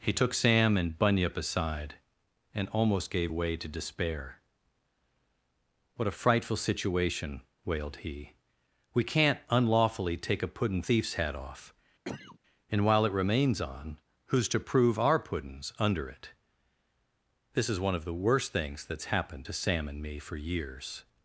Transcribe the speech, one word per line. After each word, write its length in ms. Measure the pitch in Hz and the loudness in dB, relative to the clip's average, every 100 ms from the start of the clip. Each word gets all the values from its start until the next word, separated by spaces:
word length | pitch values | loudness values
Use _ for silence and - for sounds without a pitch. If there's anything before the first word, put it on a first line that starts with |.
He 120 | - | 0
took 200 | - 123 | 2 0
Sam 440 | - 120 113 113 101 | 4 4 6 6 4
and 200 | 85 80 | 2 2
Bunyip 400 | 104 101 87 - | 4 4 2 -2
aside, 600 | 73 92 80 73 73 - _ _ _ _ _ | -4 -2 -2 -4 -8 -12 _ _ _ _ _
and 120 | 107 95 | -6 -2
almost 420 | 110 110 98 - | 2 2 2 0
gave 200 | 92 85 | -2 -2
way 280 | 82 82 82 | 0 -2 -2
to 180 | 80 78 | -6 -8
despair. 640 | - - 85 76 67 - _ _ _ _ _ _ _ _ _ _ _ _ _ _ _ - | -10 -4 -2 -2 -8 -16 _ _ _ _ _ _ _ _ _ _ _ _ _ _ _ -4
'What 100 | 104 | -4
a 140 | - | 2
frightful 340 | 123 117 - 110 | 4 4 2 -2
situation,' 840 | - 101 101 90 90 - 78 69 _ _ - | -2 -2 0 2 0 -2 -8 -10 _ _ -4
wailed 320 | 78 76 82 | -4 -4 -8
he. 380 | 87 71 73 _ _ _ _ _ _ | -10 -10 -14 _ _ _ _ _ _
'We 100 | 123 | -2
can't 360 | - 160 151 - - | 0 2 2 0 2
unlawfully 680 | 120 117 110 113 - 90 85 | 2 6 4 4 0 -4 -4
take 260 | - 101 | -2 -2
a 60 | 87 | -2
puddin' 340 | - 117 95 | -2 -2 -2
thief's 360 | - 117 110 | 2 2 2
hat 200 | - 78 | -2 -4
off, 380 | 71 65 - - _ _ _ - - - - _ _ _ | -4 -10 -14 -18 _ _ _ -12 -12 -14 -20 _ _ _
and 160 | 104 | 2
while 200 | 104 107 | 4 6
it 80 | 107 | 4
remains 480 | 95 95 117 143 98 | 2 2 2 2 0
on 400 | 76 67 78 76 _ _ | -4 -8 -12 -12 _ _
who's 240 | _ 131 110 | _ 2 2
to 100 | 113 | -2
prove 400 | - 135 120 107 | 2 4 4 4
our 180 | 123 156 | 2 2
Puddin's 540 | - 87 69 67 - - | 0 -8 -6 -12 -14 0
under 300 | 107 87 67 | 0 2 -4
it? 220 | - - - _ _ _ _ _ _ _ _ _ _ _ | -12 -20 -20 _ _ _ _ _ _ _ _ _ _ _
This 160 | - 117 | -4 -2
is 100 | 95 | 0
one 160 | 95 | 0
of 80 | 90 | -2
the 180 | 80 85 | -4 -2
worst 300 | 101 131 - | 0 0 0
things 340 | 90 76 71 | -4 -4 -8
that's 300 | - 80 - | -10 -10 -2
happened 300 | 101 - 71 | -2 -2 -10
to 100 | 71 | -10
Sam 340 | 82 - 85 73 | -4 -2 -2 -2
and 140 | 71 | -8
me 160 | 76 73 | -8 -10
for 200 | - 80 | -10 -8
years.' 680 | 78 87 69 65 - - _ _ | -4 -4 -6 -12 -14 -14 _ _